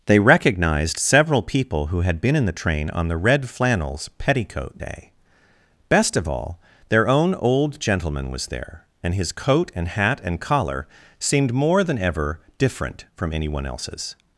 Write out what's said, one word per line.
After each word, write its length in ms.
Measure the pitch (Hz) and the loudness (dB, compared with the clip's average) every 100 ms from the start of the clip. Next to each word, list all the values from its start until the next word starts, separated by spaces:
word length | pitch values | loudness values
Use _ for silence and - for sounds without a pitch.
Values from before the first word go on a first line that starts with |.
| - | 6
They 120 | 104 | 6
recognized 760 | 104 175 - 92 85 73 80 - | 6 4 2 0 0 2 -2 -2
several 440 | - 139 160 139 | 2 4 4 0
people 460 | 90 139 131 76 73 | 0 -4 -2 -4 -2
who 140 | 87 | 0
had 180 | 92 82 | 0 0
been 160 | 117 | 0
in 100 | 156 | 2
the 60 | 104 | 0
train 380 | - 90 76 78 | -2 -2 -2 -2
on 180 | 87 85 | -4 -2
the 100 | 82 | 0
red 320 | 101 143 127 | 2 2 -2
flannels 600 | - 127 107 71 71 - _ | -2 0 0 -2 -8 -12 _
petticoat 640 | - 135 98 - 65 - | -2 0 -2 -8 -10 -10
day. 340 | - - - _ _ _ _ _ _ _ _ | -12 -12 -16 _ _ _ _ _ _ _ _
Best 260 | 185 220 - | 2 2 -2
of 100 | 85 | -2
all 320 | 65 62 85 _ _ _ | -4 -6 -12 _ _ _
their 180 | 110 113 | 4 6
own 280 | 139 175 | 4 2
old 440 | 190 117 131 151 139 | 2 2 2 0 -2
gentleman 520 | - 95 80 71 67 | -2 0 0 -4 -4
was 160 | 65 - | -8 -8
there, 360 | 64 - - _ _ | -8 -10 -16 _ _
and 120 | 87 | -2
his 180 | 98 85 | -2 -4
coat 380 | - - 143 175 | -4 2 2 0
and 120 | 90 87 | -4 -4
hat 340 | - 101 135 | 0 0 0
and 180 | 92 85 | -4 -6
collar 460 | - 143 85 67 - - - _ | 0 0 0 -6 -10 -18 -20 _
seemed 340 | - 143 135 | 0 2 2
more 300 | 123 151 190 | 2 2 2
than 160 | 175 127 | 2 0
ever 400 | 92 80 73 76 _ _ | 0 0 -4 -4 _ _
different 480 | 131 - 65 - - | -2 0 -8 -8 -20
from 180 | - 85 | -6 -4
anyone 340 | 78 78 73 69 | -2 -2 -4 -6
else's. 480 | 64 - - - - _ | -8 -10 -10 -12 -14 _